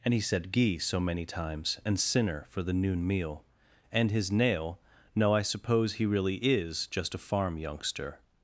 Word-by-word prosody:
And 120 Hz, -, +3 dB
he 115 Hz, -, +3 dB
said 95 Hz, -3 st, -1 dB
'Gee' 110 Hz, -7 st, +3 dB
so 95 Hz, -, 0 dB
many 85 Hz, -1 st, -2 dB
times, 80 Hz, -1 st, -3 dB
and 100 Hz, -3 st, +1 dB
'sinner' 95 Hz, -, +2 dB
for 95 Hz, -, -5 dB
the 90 Hz, +1 st, -3 dB
noon 90 Hz, -1 st, 0 dB
meal. 90 Hz, -6 st, -2 dB, 0.5 s
And 115 Hz, 0 st, +3 dB
his 105 Hz, -3 st, 0 dB
nail 100 Hz, -6 st, +2 dB, 0.3 s
No, 105 Hz, -1 st, +4 dB
I 105 Hz, -, +4 dB
suppose 110 Hz, +1 st, +1 dB
he 110 Hz, +1 st, -1 dB
really 95 Hz, -2 st, +1 dB
is 85 Hz, -12 st, +1 dB
just -, -, -3 dB
a -, -, -6 dB
farm 95 Hz, -5 st, -2 dB
youngster." 75 Hz, -2 st, -5 dB
95 Hz, 185 wpm, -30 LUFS, 85-105 Hz, 0.5 s, No